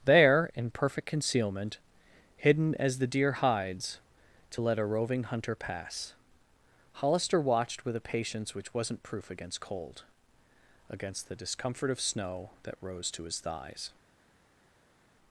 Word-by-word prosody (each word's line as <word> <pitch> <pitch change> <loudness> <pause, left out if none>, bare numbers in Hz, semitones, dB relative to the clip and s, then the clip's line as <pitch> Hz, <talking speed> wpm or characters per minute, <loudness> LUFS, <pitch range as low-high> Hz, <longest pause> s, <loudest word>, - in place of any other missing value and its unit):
There, 150 +2 +10
in 120 -1 -3
perfect 140 +4 -1
concealment, 105 -8 0 0.6
hidden 150 +1 +5
as 135 -2 +2
the 130 -1 +1
deer 135 +2 +3
hides 95 -5 0 0.5
to - - -4
let 115 -1 +2
a 105 - +2
roving 115 +4 0
hunter 115 0 -4
pass, - - -7 0.8
Hollister 175 +5 +3
watched 120 -2 +1
with 120 -1 -2
a 115 - -4
patience 110 -2 -4
which 100 - -10
wasn't 120 -1 -3
proof - - -9
against - - -7
cold, - - -9 0.9
against 95 -1 -7
the - - -8
discomfort 130 +2 -3
of 125 - -1
snow 90 -4 -2
that - - -9
rose 90 -1 -4
to 85 - -9
his 85 - -3
thighs. - - -8
120 Hz, 135 wpm, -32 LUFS, 105-135 Hz, 0.9 s, There